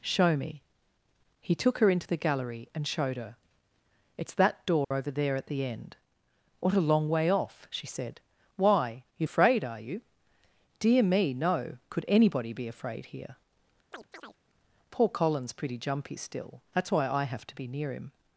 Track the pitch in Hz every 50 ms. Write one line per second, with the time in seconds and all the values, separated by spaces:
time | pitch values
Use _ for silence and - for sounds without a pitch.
0 | - - - - 185 170 156 139 131 135 151 143 _ _ _ _ _ _ _ _
1 | _ _ _ _ _ _ _ _ _ - 170 - - 254 247 - 226 196 180 180
2 | - - 175 151 - 160 143 135 127 120 117 117 117 _ - 160 147 - - -
3 | 147 131 131 123 113 104 113 _ _ _ _ _ _ _ _ _ _ _ _ _
4 | _ _ _ - 165 - - - 190 - - - _ - 175 151 139 _ 135 135
5 | 127 147 131 143 147 143 135 135 - - 151 135 135 127 113 110 117 - - _
6 | _ _ _ _ _ _ _ _ _ _ _ _ - 185 190 202 165 147 156 156
7 | 156 151 160 160 160 165 196 190 131 - - - - _ - - - - - -
8 | 127 120 - - _ _ _ _ _ _ _ - 190 208 208 165 131 117 113 127
9 | _ _ _ _ 160 147 - - 170 226 262 220 147 123 117 110 110 117 160 233
10 | _ _ _ _ _ _ _ _ _ _ _ _ _ _ _ _ - 226 240 254
11 | 226 180 180 208 196 143 127 127 151 175 185 139 120 - 127 - _ _ - 165
12 | - - 202 220 233 196 - 131 113 113 113 131 123 113 - - - 123 113 110
13 | 131 - - 131 - - 123 _ _ _ _ _ _ _ _ _ _ _ - 294
14 | - _ - - - 226 - _ _ _ _ _ _ _ _ _ _ _ - -
15 | 240 196 - - 170 160 156 139 123 120 - - - 131 123 117 - 143 139 143
16 | 139 - - - - - - - - - - 127 _ _ _ 180 185 - 202 160
17 | 135 127 135 139 139 127 127 107 - - - - 135 120 127 143 151 139 123 127
18 | 123 139 _ _ _ _ _